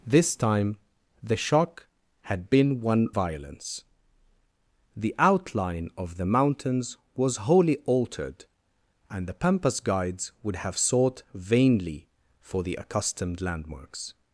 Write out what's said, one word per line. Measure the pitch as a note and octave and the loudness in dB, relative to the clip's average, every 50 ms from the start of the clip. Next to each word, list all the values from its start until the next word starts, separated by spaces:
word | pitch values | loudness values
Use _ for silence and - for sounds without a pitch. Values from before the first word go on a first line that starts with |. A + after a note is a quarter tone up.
| _ | _
This | A#2 A#2+ D#3+ E3+ - - | 4 4 4 4 4 -2
time | - - A2 G#2+ G#2 G2+ G2+ G#2 _ _ _ _ _ _ _ _ _ | 0 0 2 2 2 2 0 -2 _ _ _ _ _ _ _ _ _
the | - A2 A2+ | -4 -4 -4
shock | - - - D3 D3+ E3+ F3 _ - - _ _ _ _ _ _ _ _ | -2 0 2 2 2 2 2 _ -20 -20 _ _ _ _ _ _ _ _
had | - G2+ F#2 F2+ - | -6 -6 -6 0 4
been | C3 C3+ C#3 C#3 C3+ A#2+ | 4 4 6 4 0 0
one | A2 A2+ A2+ A2+ A2+ - | 0 2 2 2 2 2
violence. | - G#2 F#2 E2+ D#2+ D2+ C#2+ C#2+ C#2+ - - - - - _ _ _ _ _ _ _ _ _ _ _ _ _ _ _ _ _ _ _ _ _ _ _ | 0 -2 -2 -2 -4 -8 -10 -14 -16 -14 -14 -14 -14 -14 _ _ _ _ _ _ _ _ _ _ _ _ _ _ _ _ _ _ _ _ _ _ _
The | G#2 G#2+ A2 - - | -4 -4 -4 0 4
outline | D#3 F#3 G3 F#3 - - - G#2+ F#2+ F2+ E2+ E2+ E2+ E2+ _ | 4 4 4 2 0 -4 -4 -2 -2 -2 -4 -6 -6 -8 _
of | - F#2 F2 E2+ | -10 -10 -10 -6
the | F2 F2+ | -4 -2
mountains | F#2 A2 B2+ C#3 C#3+ C#3 - - C#3+ B2+ B2+ B2 - - _ _ _ _ | 2 2 4 4 2 0 -2 -2 -2 -2 -2 -2 -4 -12 _ _ _ _
was | - B2+ C3+ A#2 G#2 G2+ | -2 0 0 0 -2 2
wholly | A#2 E3+ F#3 F3 E3 C#3+ - _ | 4 6 6 6 4 2 0 _
altered, | - B2+ B2+ A#2+ - - - D2 C2+ C#2 - - _ _ _ _ _ _ _ _ _ _ _ _ _ | 0 0 0 0 -2 -6 -8 -8 -10 -10 -16 -20 _ _ _ _ _ _ _ _ _ _ _ _ _
and | G#2 F#2+ F2+ | -10 -8 -8
the | F2 - | -8 -6
Pampas | _ - F3+ F#3+ F#3 - C3+ - - | _ 0 0 0 2 0 0 -2 0
guides | - A2+ G2 F#2+ F#2 F2+ F#2 F#2 - - _ _ | -2 -2 -2 0 -2 -4 -6 -8 -10 -14 _ _
would | - G#2+ F#2 | -8 -8 -6
have | E2+ - G2 F2 - | -4 -6 -6 -4 -2
sought | - - B2+ B2 B2+ C3 B2+ - - _ - | -2 0 2 2 2 2 0 -4 -20 _ -16
vainly | G2 F2+ F#2+ A2+ B2 C3+ C3 B2 G2+ F2+ E2 D2+ C#2+ - _ _ _ _ _ _ _ | -14 -2 0 4 4 6 6 4 4 0 -4 -8 -10 -14 _ _ _ _ _ _ _
for | _ - - F#2+ | _ -6 -4 -4
the | F2 F2+ - | -2 -4 -6
accustomed | - - _ - G#2+ - - - - G2 F2+ F2 F2 | -8 -10 _ -4 -4 -4 -4 -4 -4 -6 -6 -4 -4
landmarks. | F#2 F2+ F2 D#2+ D#2 D#2 D2 C2+ C#2 _ - - - - - _ _ _ | -4 -6 -6 -6 -8 -12 -14 -14 -16 _ -16 -14 -14 -14 -16 _ _ _